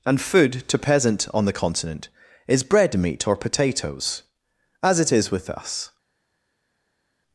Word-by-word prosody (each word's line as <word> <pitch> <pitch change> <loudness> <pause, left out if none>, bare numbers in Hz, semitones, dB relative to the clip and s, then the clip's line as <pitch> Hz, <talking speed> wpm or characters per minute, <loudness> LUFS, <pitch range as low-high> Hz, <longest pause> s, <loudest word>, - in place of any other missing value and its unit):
And 130 +2 +2
food 130 -6 +2
to - - +1
peasant 125 -8 +1
on 110 -1 +1
the 100 - 0
continent 85 -3 -4 0.4
is 130 +1 +2
bread 175 - +3
meat 90 +2 -2
or 100 - +3
potatoes, 100 - -2 0.6
as 185 -1 +3
it 160 -3 +2
is 105 -5 +2
with 95 -1 -5
us. - - -7
120 Hz, 140 wpm, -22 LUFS, 95-140 Hz, 0.6 s, bread